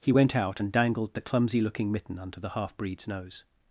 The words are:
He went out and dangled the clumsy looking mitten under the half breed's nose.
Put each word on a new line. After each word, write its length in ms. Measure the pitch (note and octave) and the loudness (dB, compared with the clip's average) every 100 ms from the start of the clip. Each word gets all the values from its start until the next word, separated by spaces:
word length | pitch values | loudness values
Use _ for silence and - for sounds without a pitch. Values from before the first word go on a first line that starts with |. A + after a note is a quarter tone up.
He 100 | - | 4
went 240 | C3 C3+ | 6 6
out 280 | B2+ G2 - | 4 -2 -2
and 120 | G2+ | 0
dangled 440 | A2 A#2+ A2 A2 | 2 2 0 -4
the 80 | - | -6
clumsy 360 | - B2 A#2+ A#2 | -2 2 2 2
looking 320 | A2 - G#2+ | 0 0 -2
mitten 280 | G#2 - F#2 | -2 -4 -10
under 200 | F#2 F2+ | -10 -10
the 120 | F#2 | -8
half 260 | A2+ G2 - | -6 -6 -6
breed's 300 | G2+ F#2 - | -8 -6 -8
nose. 380 | G2 F#2 - _ _ _ | -8 -10 -16 _ _ _